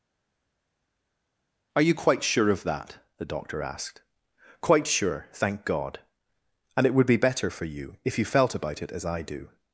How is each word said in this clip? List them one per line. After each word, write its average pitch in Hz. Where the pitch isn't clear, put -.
"Are 147
you 165
quite 151
sure 107
of 95
that?" 78
the -
Doctor 76
asked. -
"Quite 156
sure, 78
thank 101
God! 73
And 127
it 127
would 131
be 120
better -
for -
you 71
if -
you 110
felt 131
about 76
it 82
as 90
I 85
do." 73